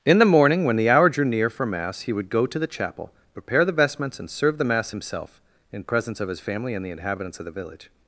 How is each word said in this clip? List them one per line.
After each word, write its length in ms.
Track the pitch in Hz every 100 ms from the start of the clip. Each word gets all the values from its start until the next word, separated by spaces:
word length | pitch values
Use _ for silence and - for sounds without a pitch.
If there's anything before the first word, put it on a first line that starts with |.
In 140 | - 190
the 80 |
morning 400 | 220 160 139 170
when 120 | 156 113
the 120 | 113
hour 200 | 135 175
drew 160 | 143
near 220 | 139 113 113
for 200 | - 123
Mass, 340 | 90 87 -
he 120 | -
would 180 | 101 95
go 160 | 113 127
to 100 | 156
the 80 |
chapel, 480 | 156 - 90 - 82 _ _
prepare 280 | - - 131
the 80 | 180
vestments 480 | 160 143 - 139 -
and 80 | 82
serve 300 | - 147 151
the 60 |
Mass 300 | 127 113 -
himself, 500 | 104 - 87 78 _ _ _ _
in 100 | 104
presence 380 | 90 117 113 107
of 80 | 98
his 100 | 90
family 340 | - 104 127
and 120 | 104
the 60 | 92
inhabitants 500 | 82 98 95 92 -
of 40 |
the 60 | 82
village. 400 | 80 85 80 - _